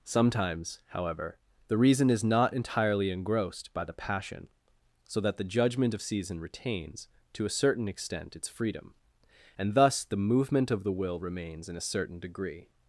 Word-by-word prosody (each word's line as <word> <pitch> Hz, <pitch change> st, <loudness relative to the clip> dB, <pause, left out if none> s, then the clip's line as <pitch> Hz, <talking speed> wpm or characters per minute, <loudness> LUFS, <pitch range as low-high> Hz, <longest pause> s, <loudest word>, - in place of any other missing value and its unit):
Sometimes, 100 Hz, -9 st, +1 dB
however, 85 Hz, -2 st, -5 dB, 0.3 s
the 110 Hz, -, +1 dB
reason 135 Hz, +2 st, +7 dB
is 115 Hz, -2 st, +3 dB
not 115 Hz, +3 st, +5 dB
entirely 105 Hz, -5 st, +1 dB
engrossed 95 Hz, 0 st, -2 dB
by -, -, -4 dB
the -, -, -11 dB
passion, -, -, -6 dB, 0.6 s
so 110 Hz, -, -2 dB
that 105 Hz, -1 st, 0 dB
the 100 Hz, -, -4 dB
judgment 120 Hz, +4 st, +2 dB
of 105 Hz, -, -5 dB
season 95 Hz, -6 st, -4 dB
retains, 85 Hz, -, -7 dB, 0.3 s
to 110 Hz, -, -3 dB
a -, -, -1 dB
certain 120 Hz, -6 st, +2 dB
extent, 95 Hz, -, -7 dB
its -, -, -6 dB
freedom: 110 Hz, -3 st, -5 dB, 0.6 s
and 100 Hz, +2 st, -2 dB
thus 135 Hz, 0 st, +7 dB
the 105 Hz, -, -4 dB
movement 130 Hz, +6 st, +3 dB
of 105 Hz, -4 st, 0 dB
the 100 Hz, -, 0 dB
will 90 Hz, -2 st, -3 dB
remains 85 Hz, -2 st, -8 dB
in 85 Hz, -, -9 dB
a -, -, -9 dB
certain 85 Hz, -, -3 dB
degree. 90 Hz, +2 st, -9 dB
105 Hz, 170 wpm, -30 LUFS, 90-120 Hz, 0.6 s, reason